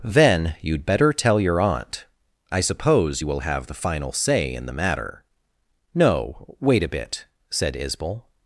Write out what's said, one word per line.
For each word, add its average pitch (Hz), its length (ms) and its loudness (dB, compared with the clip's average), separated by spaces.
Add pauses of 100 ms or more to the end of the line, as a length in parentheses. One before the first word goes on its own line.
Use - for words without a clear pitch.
"Then 98 580 4
you'd 78 240 -4
better 139 280 2
tell 107 260 2
your 87 220 2
aunt. 87 440 -4 (460)
I 92 80 0
suppose 87 640 0
you 78 80 -4
will 71 140 -2
have 69 260 -4
the - 100 -14
final 76 380 -4
say 85 400 -2
in 62 140 -8
the 64 60 -8
matter." 80 520 -4 (720)
"No, 87 680 0
wait 131 220 4
a 78 60 -2
bit," - 360 -8 (240)
said 71 260 -4
Isbel. 78 520 -8 (180)